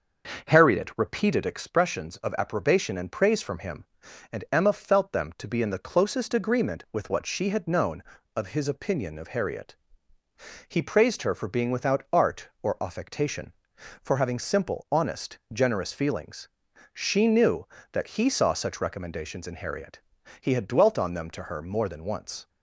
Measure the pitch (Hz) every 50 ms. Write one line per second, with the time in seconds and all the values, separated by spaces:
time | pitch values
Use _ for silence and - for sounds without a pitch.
0 | _ _ _ _ _ - - - - - 156 160 165 139 101 - - - - -
1 | 107 - - - - 208 156 104 - 92 - - - - - 165 180 175 - -
2 | - 85 - - - 110 - - 101 - - 104 87 143 175 190 - - 101 92
3 | 90 90 - - 196 208 226 208 - - 98 87 - 92 76 - - _ _ _
4 | _ - - - - _ - 107 - _ - 156 190 208 202 - - - 202 202
5 | 185 - - 92 76 82 - - - 107 120 117 113 104 95 95 - - - 175
6 | 196 208 - 262 233 - - 233 185 214 233 254 185 110 82 - - _ - 107
7 | - - - - - - - - 185 202 190 220 - 165 170 175 120 87 78 82
8 | - - - _ _ _ _ 113 101 90 - 151 139 143 139 _ - - 196 147
9 | 101 80 76 78 82 - - 120 104 85 65 53 - - - _ _ _ - _
10 | _ _ - _ _ _ _ _ - - - - - _ - 170 - - - 208
11 | 226 254 - - - 107 90 - - 101 92 120 120 120 127 123 - 139 135 -
12 | - _ - 175 127 82 - - - - _ _ - 107 104 _ 95 92 - 92
13 | 92 - - - 147 147 - - - - _ _ _ _ _ _ - - - -
14 | _ - 143 131 135 123 123 120 - - - 202 185 - 92 - - _ 147 156
15 | 165 104 69 - - - - _ _ _ 110 107 131 123 113 98 90 - - -
16 | 139 147 120 80 76 - - - - _ _ _ _ _ _ - - _ _ -
17 | - - - 196 220 233 220 226 233 151 87 76 - _ - - - _ - 92
18 | - - - - 117 269 - - 123 85 80 - - 98 - - 92 82 - 95
19 | 90 85 80 85 78 - - 92 80 87 85 - - 82 73 73 - - - -
20 | _ _ _ _ _ - - - - 147 127 123 101 - 117 143 196 220 - 131
21 | 98 87 87 85 82 82 - - 87 - 87 76 82 90 98 110 110 92 80 76
22 | 80 98 104 80 - - - - - _ _ _